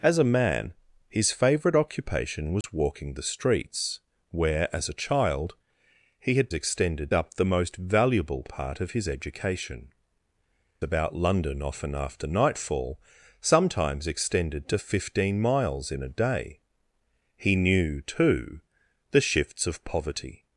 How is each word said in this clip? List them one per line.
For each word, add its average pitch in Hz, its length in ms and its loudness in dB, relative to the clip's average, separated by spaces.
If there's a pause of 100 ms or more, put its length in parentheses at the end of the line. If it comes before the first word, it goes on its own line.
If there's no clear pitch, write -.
As 165 140 6
a 160 60 6
man, 110 500 2 (360)
his - 220 2
favorite 151 440 2
occupation 80 760 0
was 104 200 -2
walking 71 400 -2
the - 100 -8
streets, - 760 -2 (320)
where, 80 440 2
as - 140 -4
a - 60 -8
child, 87 580 0 (680)
he 127 160 0
had 135 180 2
extended 78 600 -2
up 82 220 0
the 95 100 2
most 90 320 0
valuable 92 640 0
part 69 400 -8
of 90 100 -6
his 107 160 -4
education. 71 840 -6 (920)
About 80 340 0
London 85 460 0
often 71 340 -6
after 71 320 -6
nightfall 76 720 -2 (440)
sometimes 82 640 2
extended 78 600 -2
to 101 100 0
fifteen 101 640 -2
miles 110 500 0
in 69 120 -6
a 65 120 -10
day. 110 460 -2 (760)
He 98 200 4
knew, 90 460 2
too, 87 580 0 (500)
the 143 100 6
shifts - 460 -2
of - 180 -6
poverty. 73 600 -6 (120)